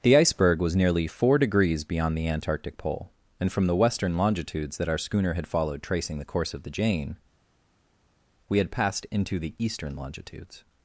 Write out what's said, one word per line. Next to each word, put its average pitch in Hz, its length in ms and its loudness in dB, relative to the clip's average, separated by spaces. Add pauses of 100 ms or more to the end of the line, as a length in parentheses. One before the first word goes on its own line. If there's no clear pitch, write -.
The 123 140 8
iceberg 90 440 4
was 85 140 0
nearly 90 320 4
four 127 340 2
degrees 95 440 2
beyond 80 340 -2
the 80 120 -2
antarctic 78 480 -4
pole, - 340 -6 (300)
and 95 100 0
from 95 160 0
the 87 80 2
western 92 420 2
longitudes 85 600 -2
that 82 100 -4
our 80 120 0
schooner 95 340 0
had 82 160 -4
followed 78 340 -2
tracing 82 360 -4
the 73 60 -8
course - 300 -4
of 71 80 -12
the 73 80 -12
Jane, 82 460 -2 (1300)
we 101 100 2
had 92 140 0
passed 101 400 -2
into 98 260 -2
the 80 220 -6
eastern 80 340 -4
longitudes. - 680 -14 (200)